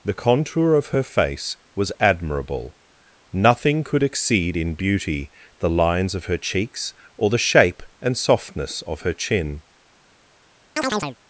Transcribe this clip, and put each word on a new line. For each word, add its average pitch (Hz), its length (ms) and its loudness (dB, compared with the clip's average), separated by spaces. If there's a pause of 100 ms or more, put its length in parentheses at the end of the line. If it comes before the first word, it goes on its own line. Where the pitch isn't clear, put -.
The 98 120 -4
contour 156 580 2
of 147 140 2
her 135 160 0
face - 540 -2 (180)
was 98 240 -2
admirable: 71 800 -2 (520)
nothing 120 520 2
could 143 180 0
exceed 95 560 0
in 82 160 -2
beauty 87 580 -2 (280)
the 87 100 0
lines 85 460 2
of 87 100 -6
her 87 140 -2
cheeks - 560 -6 (220)
or 107 120 2
the 117 80 2
shape 110 460 4 (160)
and 123 160 -2
softness - 680 -2
of 80 180 -8
her 90 100 -2
chin. 76 500 -4 (1700)